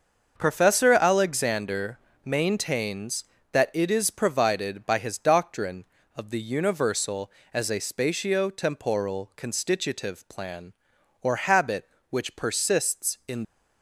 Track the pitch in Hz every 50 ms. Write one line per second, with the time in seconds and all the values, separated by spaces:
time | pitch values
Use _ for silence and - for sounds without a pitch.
0 | _ _ _ _ _ _ _ _ - 156 - - 175 196 - - 254 247 247 -
1 | - 180 190 196 196 180 143 - 135 120 110 107 104 98 98 98 98 104 123 _
2 | _ _ _ _ _ 135 139 143 160 185 208 208 - - 143 120 110 104 98 98
3 | 104 117 - - - _ _ _ _ _ - 135 131 - - 160 170 180 214 226
4 | 208 - - - 220 185 139 131 117 113 107 95 101 98 98 101 - - 110 110
5 | 107 113 101 - _ 151 156 170 170 _ - - 104 92 90 92 90 _ _ _
6 | _ _ _ - 110 107 120 113 110 110 123 147 175 202 196 147 135 110 101 -
7 | - - 101 98 98 _ _ - _ _ - 120 113 107 110 98 - - - -
8 | 127 151 170 - - 196 190 190 190 196 190 - - 156 147 _ - 123 110 104
9 | 101 98 98 95 98 _ _ - - 120 110 - - - 185 185 - 143 127 -
10 | - 101 92 - - _ - - 98 92 87 87 87 90 - _ _ _ _ _
11 | _ _ _ _ - 127 123 - - - 196 190 160 117 104 92 _ _ _ _
12 | _ _ - 127 - - _ - - 117 - - - - 202 160 - - - _
13 | - - - _ _ - 127 120 113 _ _ _ _ _ _ _